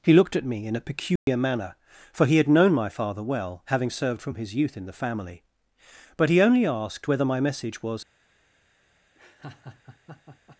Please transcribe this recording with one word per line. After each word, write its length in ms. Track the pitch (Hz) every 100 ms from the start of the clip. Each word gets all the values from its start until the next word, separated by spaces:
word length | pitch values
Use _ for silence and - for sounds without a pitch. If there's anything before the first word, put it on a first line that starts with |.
He 100 | -
looked 220 | 160 190
at 100 | 165
me 200 | 131 110
in 100 | 110
a 60 | 110
peculiar 560 | - 139 - 180 - 123
manner, 380 | 131 120 95 - _ - -
for 140 | -
he 120 | 139 156
had 100 | 143
known 260 | 151 190
my 160 | 143 104
father 320 | - 107 101
well, 400 | 107 131 92 90
having 260 | - 131 123
served 300 | - 131 113
from 140 | -
his 200 | 120 107
youth 200 | 113 147
in 100 | 107
the 80 | 95
family; 500 | - 123 110 90 85 _ _ _ _ - - - -
but 120 | 160
he 120 | 175
only 240 | 208 247
asked 440 | 202 117 107 - -
whether 180 | 135
my 140 | 135 131
message 440 | 143 135 117 -
was. 140 | 113 113 - _ _ _ _ _ _ _ _ _ _ _ - _ 143 - 127 - - - - 151 - 135 _